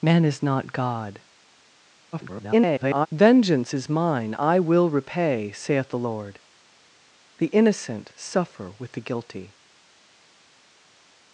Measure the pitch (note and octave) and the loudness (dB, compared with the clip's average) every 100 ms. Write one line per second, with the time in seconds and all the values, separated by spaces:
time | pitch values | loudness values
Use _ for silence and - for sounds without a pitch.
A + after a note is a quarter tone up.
0 | D#3 E3+ D#3 C#3 C#3+ C3+ - - B2+ A#2 | 4 4 4 0 -2 -2 -4 -6 -4 -6
1 | G#2+ G2+ _ _ _ _ _ _ _ _ | -8 -14 _ _ _ _ _ _ _ _
2 | _ E3 - G3 G#3 A3 F#3 C#3+ C3+ C#3 | _ -14 -12 -14 0 2 4 2 0 0
3 | D#3 D#3 G#3+ B3+ G3 C#3+ A#2+ C#3 B2+ D#3 | -2 4 6 6 4 2 0 -6 -2 0
4 | E3+ C3+ A2 A2 D3 F#3 D#3+ E3+ F3 C#3+ | 0 0 -2 -2 2 2 4 4 4 0
5 | - F3 E3+ A#2+ G#2 G2+ - C#3 C3 B2 | -4 -2 -2 -2 -6 -10 -2 -2 -2 -6
6 | A#2+ A2 G2+ G2 _ _ _ _ _ _ | -6 -6 -10 -16 _ _ _ _ _ _
7 | _ _ _ _ E3 G#3 A3+ F#3+ - G#2+ | _ _ _ _ 0 4 4 2 -6 -12
8 | - - - G3 E3+ - F#2+ G2+ B2+ - | -12 -18 -4 -4 -4 -10 -16 -14 -12 -12
9 | A2 A#2+ - F#2+ F#2+ _ _ _ _ _ | -8 -10 -10 -16 -16 _ _ _ _ _
10 | _ _ _ _ _ _ _ _ _ _ | _ _ _ _ _ _ _ _ _ _
11 | _ _ _ | _ _ _